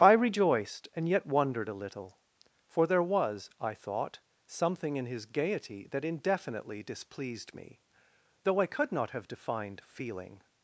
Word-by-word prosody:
I 195 - +14
rejoiced, 205 - +4
and 165 0 -1
yet 190 0 +3
wondered 135 -6 +2
a 105 - -5
little; 100 -1 -10 0.5
for 165 0 +4
there 180 -1 +5
was, 170 - +1
I - - -2
thought, - - -4 0.3
something 165 -4 0
in 130 - -3
his 120 -3 -7
gaiety 125 - -2
that 140 +1 -2
indefinitely 165 - -2
displeased 120 -1 -8
me, - - -17 0.6
though 195 +1 +5
I 195 - +5
could 295 - 0
not - - 0
have - - -7
defined 105 -4 -6
feeling. 100 -6 -9
140 Hz, 150 wpm, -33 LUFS, -, 0.6 s, I